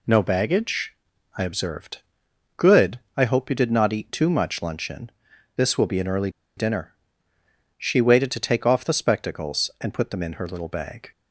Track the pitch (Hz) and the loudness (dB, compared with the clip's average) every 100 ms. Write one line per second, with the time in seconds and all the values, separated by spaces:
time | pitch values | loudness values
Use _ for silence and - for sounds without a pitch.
0 | - 110 98 92 113 185 226 - - _ | 6 4 4 0 2 0 -2 -8 -8 _
1 | _ _ _ - 92 82 90 76 - - | _ _ _ -6 -4 -4 -6 -6 -12 -20
2 | _ _ _ _ _ - 175 196 92 120 | _ _ _ _ _ 2 6 6 4 -2
3 | _ - 123 127 - 127 120 117 107 107 | _ -2 0 0 -2 -2 2 2 2 0
4 | - - 165 156 90 - 85 78 - 71 | -6 -2 0 2 -2 -4 -6 -6 -10 -10
5 | 120 _ _ _ _ - 127 - 101 92 | -14 _ _ _ _ -2 0 2 0 0
6 | 92 95 98 - _ - 110 104 - _ | 0 -2 -2 -6 _ -4 -2 -2 -8 _
7 | _ _ _ _ _ _ _ _ - 131 | _ _ _ _ _ _ _ _ 0 2
8 | 120 123 131 117 - 120 123 127 - - | 6 6 4 -4 0 2 2 2 0 0
9 | - 107 - - 76 71 - _ 113 - | 0 0 -2 -6 -6 -4 -6 _ -6 -4
10 | 113 92 82 85 90 90 82 82 73 117 | -4 -4 -6 -6 -8 -8 -8 -8 -8 -12
11 | - _ _ | -18 _ _